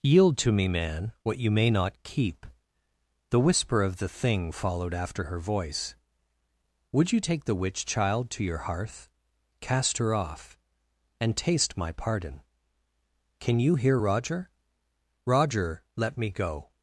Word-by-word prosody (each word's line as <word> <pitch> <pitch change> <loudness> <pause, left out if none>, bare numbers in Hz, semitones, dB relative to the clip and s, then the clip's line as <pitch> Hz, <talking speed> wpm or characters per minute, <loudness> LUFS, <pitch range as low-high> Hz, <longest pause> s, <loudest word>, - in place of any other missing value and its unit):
"Yield 170 +3 +8
to 120 - +4
me, 100 -3 +3
Man, 85 +3 -2
what 110 -1 -1
you 115 -4 0
may 110 +2 +5
not 100 -4 0
keep," - - -3 0.8
the 120 - +3
whisper 125 - +4
of 95 -2 -2
the 95 - -3
Thing 100 -10 -1
followed 90 -1 -3
after 90 +3 -4
her 90 +1 -7
voice. 85 -4 -3 1.0
"Would 155 +7 +3
you 230 - +4
take 165 -6 -2
the 110 - 0
witch 95 0 -3
child 110 +4 0
to 105 - -4
your 85 -3 -3
hearth? 100 +5 -7 0.5
Cast 130 0 +1
her 110 -2 +1
off; 95 -8 -5 0.6
and 115 -1 0
taste 170 -4 +2
my 85 -4 -4
pardon." 85 -7 -5 1.0
"Can 120 -1 +2
you 160 +8 +5
hear, 130 0 +4
Roger? 120 - -1 0.7
Roger, 115 - +2
let 115 +1 -2
me 110 -3 -2
go." 85 -6 -5
105 Hz, 150 wpm, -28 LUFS, 90-125 Hz, 1.0 s, Yield